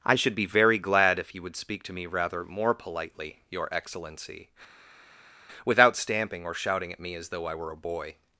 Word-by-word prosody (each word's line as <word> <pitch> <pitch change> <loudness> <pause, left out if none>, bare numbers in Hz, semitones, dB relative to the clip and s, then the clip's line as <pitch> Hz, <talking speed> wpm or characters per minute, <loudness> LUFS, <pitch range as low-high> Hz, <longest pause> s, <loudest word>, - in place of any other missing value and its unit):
"I 125 - +6
should 130 - +2
be 105 -3 -1
very 110 +3 +6
glad 95 -1 +5
if - - -9
you 90 - -12
would 90 -2 -11
speak 100 -2 -7
to 95 - -11
me 90 -1 -8
rather 85 0 -3
more 105 +7 0
politely, 75 -8 -10
your - - -5
Excellency, 80 0 -9 1.2
without - - +8
stamping 105 -5 -2
or 85 - -6
shouting 95 -2 -2
at 85 - -13
me 90 0 -9
as 85 0 -10
though 85 - -7
I 80 - -5
were 80 -1 -9
a 80 - -13
boy." 85 +1 -8
90 Hz, 200 wpm, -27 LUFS, 85-100 Hz, 1.2 s, without